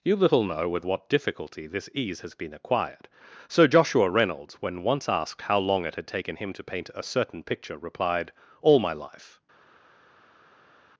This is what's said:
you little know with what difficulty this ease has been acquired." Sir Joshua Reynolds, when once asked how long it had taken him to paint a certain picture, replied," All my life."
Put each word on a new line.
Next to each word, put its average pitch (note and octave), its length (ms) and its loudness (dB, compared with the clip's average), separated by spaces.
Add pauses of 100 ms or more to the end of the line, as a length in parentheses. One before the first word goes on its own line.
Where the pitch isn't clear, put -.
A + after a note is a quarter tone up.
you F#3 120 4
little D#3+ 280 4
know E2+ 240 -2
with E2+ 180 -2
what F#2+ 240 -2
difficulty E2+ 580 -2
this F#2 260 -8
ease A2+ 280 -6
has F2 120 -14
been D#2 220 -12
acquired." F2+ 520 -4 (400)
Sir E3 200 6
Joshua D3+ 420 4
Reynolds, F2 460 0
when F2+ 260 -6
once B2+ 260 0
asked F2+ 360 -2
how G2+ 160 2
long F#2+ 260 0
it D#2 80 -6
had - 140 -10
taken F2+ 300 -8
him G2 160 -8
to E2+ 100 -12
paint F2+ 320 -8
a F#2+ 80 -10
certain G2 400 -4
picture, - 340 -8
replied," E2+ 540 -4 (300)
All D3+ 180 8
my F2 140 -2
life." - 480 -16 (1600)